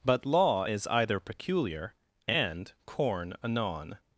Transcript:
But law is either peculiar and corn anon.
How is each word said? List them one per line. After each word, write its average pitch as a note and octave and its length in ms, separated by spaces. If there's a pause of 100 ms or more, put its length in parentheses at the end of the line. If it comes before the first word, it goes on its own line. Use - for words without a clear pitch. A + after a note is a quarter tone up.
But B2+ 220
law C#3 400
is G#2 240
either A2+ 320
peculiar G2 760 (320)
and G2+ 460 (120)
corn F2+ 580
anon. F#2 560 (180)